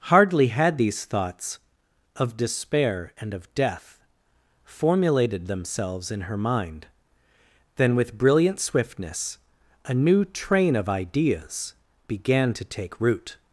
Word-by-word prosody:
Hardly 175 -6 +7
had 155 +6 +2
these 105 -4 0
thoughts 90 -3 -4 0.6
of 120 -4 -3
despair 115 - -1
and 105 -2 -8
of 95 0 -12
death - - -3 0.6
formulated 140 - +1
themselves 90 -1 -5
in 105 -2 -5
her 100 +3 -7
mind, 100 -8 -3 0.9
than 125 -2 +4
with 120 -2 0
brilliant 155 - +5
swiftness, - - -3 0.5
a - - -4
new 170 +10 +5
train 190 -4 +2
of 105 -2 -1
ideas 95 - -2 0.3
began 125 +4 +1
to 120 +3 -9
take 95 -2 -10
root. 115 -1 -1
120 Hz, 120 wpm, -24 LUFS, 100-145 Hz, 0.9 s, Hardly